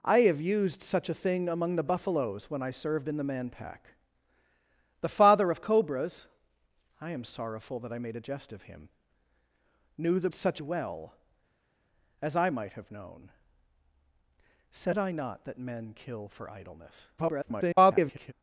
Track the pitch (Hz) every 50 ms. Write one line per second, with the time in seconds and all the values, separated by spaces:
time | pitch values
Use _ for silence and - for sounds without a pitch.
0 | - - 202 240 240 196 156 143 156 180 208 214 202 185 143 - - - - 180
1 | - - 160 - - 190 180 180 180 175 165 170 170 175 180 175 160 139 180 175
2 | - 196 175 151 127 110 98 104 - - 151 135 127 131 127 - - 151 156 156
3 | 135 151 147 151 139 139 135 127 123 120 - - - - - - _ - _ _
4 | _ _ _ _ _ _ _ _ _ _ _ _ _ _ _ _ _ _ _ _
5 | - 160 - - 208 202 208 196 202 175 160 - - - 220 220 202 151 139 127
6 | 147 180 - - - _ _ _ _ _ _ _ _ _ _ _ _ _ _ _
7 | 151 165 170 127 117 - - - 120 113 110 110 - - 135 120 117 117 117 120
8 | 120 117 110 117 113 - 139 139 - - 113 95 - - 87 80 78 - _ _
9 | _ _ _ _ _ _ _ _ _ _ _ _ _ _ _ _ _ _ _ -
10 | 160 170 180 185 165 185 - - - 190 160 - 151 139 175 170 131 98 85 80
11 | 78 - - _ _ _ _ _ _ _ _ _ _ _ _ _ _ _ _ _
12 | _ _ _ _ 143 151 139 170 175 185 143 120 107 95 - 113 101 - 107 104
13 | 95 87 82 76 - 101 - _ _ _ _ _ _ _ _ _ _ _ _ _
14 | _ _ _ _ _ _ _ _ _ _ _ _ _ _ - - - 185 175 208
15 | 196 190 175 156 135 120 98 - _ 147 - 120 127 123 120 117 113 110 107 -
16 | - 139 123 110 104 98 - - 110 - 107 101 90 90 85 82 82 - - -
17 | - _ _ - 160 165 160 139 - - - 104 180 175 170 185 190 190 185 190
18 | 165 139 - - - - - _